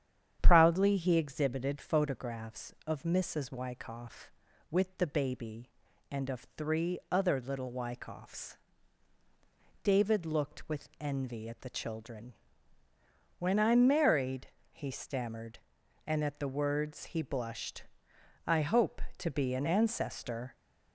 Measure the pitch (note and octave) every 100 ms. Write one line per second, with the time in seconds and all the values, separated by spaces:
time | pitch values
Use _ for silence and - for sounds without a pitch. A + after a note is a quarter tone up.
0 | _ _ _ _ - E3+ E3 E3+ G3+ G3
1 | E3 E3 C#3+ - C#3 B2 C3+ C#3+ - D#3
2 | D3+ C3 B2 A2+ A2+ - - - - D3+
3 | E3 F3+ F3+ D3+ C3 B2 B2+ B2 - A#2
4 | A#2+ - - _ _ _ _ E3+ F#3+ -
5 | D#3+ D3+ C3+ B2 A2+ A2 A#2+ _ _ _
6 | _ C#3+ C3+ B2+ - - D3+ D#3+ E3+ F3+
7 | _ F#3 F#3 C3+ A#2+ C3+ B2+ B2 A#2+ B2
8 | - G#2 A2+ - - - _ _ _ _
9 | _ _ _ _ _ _ _ - G#3 G3
10 | G3+ G#3+ E3 D#3 C#3+ - - D3+ - _
11 | D3+ C#3 B2+ A#2 A2+ A2+ B2 - A#2+ A2
12 | A2 A2 A#2+ - _ _ _ - _ _
13 | _ _ _ _ F3+ G3+ A3 A#3+ B3 D4
14 | C#4+ D3+ C3 C3 - _ _ - C#3 -
15 | - C3 A#2 A2+ A2+ - _ _ _ _
16 | - D#3 D3 - C#3+ C3+ D3 D3 D3+ -
17 | - D#3+ D#3 C3+ A#2 A2+ - - - -
18 | _ - - - - D#3+ D3 A#3 F#3+ -
19 | - - E3 C#3+ C3 B2+ D3+ F#3+ A3+ -
20 | A#2 - - A#2 B2 - _ _ _